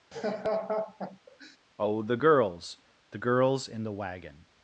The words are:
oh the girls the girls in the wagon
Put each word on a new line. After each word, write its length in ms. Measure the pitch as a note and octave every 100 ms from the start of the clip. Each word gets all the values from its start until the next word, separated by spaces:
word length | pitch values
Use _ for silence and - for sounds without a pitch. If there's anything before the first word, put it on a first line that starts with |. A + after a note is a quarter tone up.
| _ A3+ A3 F#3+ A3 G#3 - G#3+ - - - F#3+ - - - - _ -
oh 220 | G#2 G#2+
the 160 | A2 A#2+
girls 600 | D3+ C#3+ G#2 E2+ - - _ _ _
the 60 | A2
girls 520 | A#2+ B2 C3 C3+ -
in 160 | A2
the 80 | A2
wagon 540 | G2+ F#2+ F2+ E2 D2 F2 _